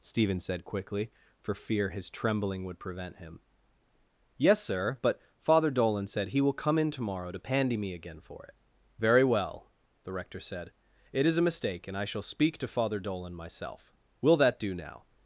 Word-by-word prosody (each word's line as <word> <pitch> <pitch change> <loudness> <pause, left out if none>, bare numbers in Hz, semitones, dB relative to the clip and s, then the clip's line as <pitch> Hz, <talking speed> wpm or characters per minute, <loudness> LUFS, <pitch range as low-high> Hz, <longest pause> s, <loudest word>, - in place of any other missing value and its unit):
Stephen 100 -5 0
said 90 -1 -5
quickly 100 +2 -5 0.3
for - - -4
fear 105 -3 -1
his 95 -3 -7
trembling 100 -4 -2
would 90 -2 -10
prevent 90 -1 -9
him: 85 -3 -16 1.0
Yes, - - +6
sir, 95 +7 -2
but - - +2 0.2
Father 160 0 +5
Dolan 110 -7 +2
said 100 -1 -3
he 140 +4 +2
will 140 0 +4
come 150 +3 +1
in 155 0 +2
tomorrow 100 -11 -5
to 95 - -8
pandy 130 +2 +1
me 100 -3 -4
again 80 -2 -12
for - - -16
it. - - -23 0.4
Very 115 +4 +7
well, 125 -3 0 0.3
the - - -10
rector - - -8
said, - - -8 0.4
it 135 +1 +3
is 165 0 +4
a 170 +1 +5
mistake 100 - -3
and 95 0 -7
I 100 - -2
shall 105 0 -4
speak 155 +9 +1
to 130 - -4
Father 110 -3 -1
Dolan 90 -2 -7
myself. 85 0 -11 0.3
Will 160 +5 +7
that 125 -4 +5
do 100 -3 -3
now? 90 -5 -11
105 Hz, 190 wpm, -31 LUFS, 95-130 Hz, 1.0 s, Very